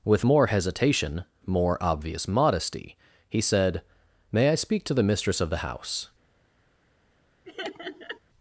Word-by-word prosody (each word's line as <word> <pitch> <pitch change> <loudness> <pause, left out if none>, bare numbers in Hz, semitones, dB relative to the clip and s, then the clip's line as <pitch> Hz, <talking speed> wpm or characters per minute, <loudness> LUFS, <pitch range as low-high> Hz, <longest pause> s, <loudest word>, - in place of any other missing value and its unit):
With 105 +1 +3
more 140 0 +6
hesitation, 95 - 0 0.2
more 90 -2 +1
obvious 80 -1 -2
modesty, - - 0 0.3
he 110 - -1
said 95 -5 +2 0.5
'May 125 +7 +4
I 160 - +3
speak 210 +4 -1
to 150 - -2
the 120 - +3
mistress 105 -2 +1
of - - -1
the - - -3
house?' - - -6
100 Hz, 120 wpm, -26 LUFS, 90-120 Hz, 0.5 s, more